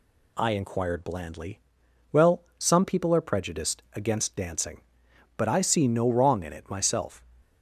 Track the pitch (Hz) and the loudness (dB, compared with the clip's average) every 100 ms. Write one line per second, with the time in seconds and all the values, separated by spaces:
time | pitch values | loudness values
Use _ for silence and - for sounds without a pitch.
0 | _ _ _ - 113 101 101 - 90 85 | _ _ _ -2 0 0 -2 -4 -2 -2
1 | 85 90 82 82 85 - _ _ _ _ | -4 -8 -8 -10 -12 -14 _ _ _ _
2 | _ 147 170 180 _ _ - 175 190 185 | _ 4 4 4 _ _ 2 4 4 0
3 | 165 165 - 101 92 80 80 - _ 110 | 2 0 0 -4 -4 -6 -6 -8 _ -6
4 | 107 107 - - 87 82 80 78 _ _ | -2 -2 -4 -6 -6 -6 -8 -10 _ _
5 | _ _ _ - 110 160 185 180 131 117 | _ _ _ -4 0 0 2 2 2 2
6 | 120 120 139 113 80 - - 98 - 110 | 2 4 4 2 -4 -14 -10 -4 -2 -2
7 | - - - - _ _ | -6 -14 -20 -20 _ _